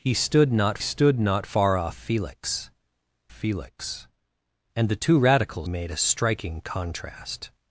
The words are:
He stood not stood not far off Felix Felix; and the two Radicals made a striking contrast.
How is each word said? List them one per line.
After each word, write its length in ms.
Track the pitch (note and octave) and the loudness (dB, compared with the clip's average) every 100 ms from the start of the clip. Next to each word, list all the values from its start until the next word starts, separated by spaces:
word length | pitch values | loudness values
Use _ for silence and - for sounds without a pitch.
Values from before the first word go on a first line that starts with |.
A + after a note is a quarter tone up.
He 120 | C3 | 0
stood 360 | A2+ - D3+ D3 | -2 2 4 4
not 280 | A2+ G#2 G#2+ | 4 2 0
stood 380 | - - C#3+ B2+ | -8 2 4 4
not 300 | G#2 G2 - | 2 0 0
far 320 | G#2+ G2 F#2+ | 2 4 2
off 180 | E2 - | -2 -6
Felix 720 | - A2+ F#2+ - - - - _ _ _ _ _ _ | -4 -4 -4 -10 -8 -8 -10 _ _ _ _ _ _
Felix; 760 | - A2 F#2+ C2 - - - - _ _ _ _ _ _ | -6 -4 -4 -8 -14 -12 -12 -16 _ _ _ _ _ _
and 140 | - A2+ | -2 0
the 80 | G#2+ | 0
two 240 | - E3 | 2 4
Radicals 500 | B2+ C3+ G#2+ F2 E2 | 6 4 0 -6 -6
made 240 | F2 E2+ | -6 -6
a 80 | E2 | -2
striking 640 | - - A2+ A2+ F2+ D#2+ | -2 0 0 -2 -6 -10
contrast. 880 | - G2 F2 E2 D2+ - - - - _ _ | -8 -6 -6 -8 -12 -14 -14 -14 -14 _ _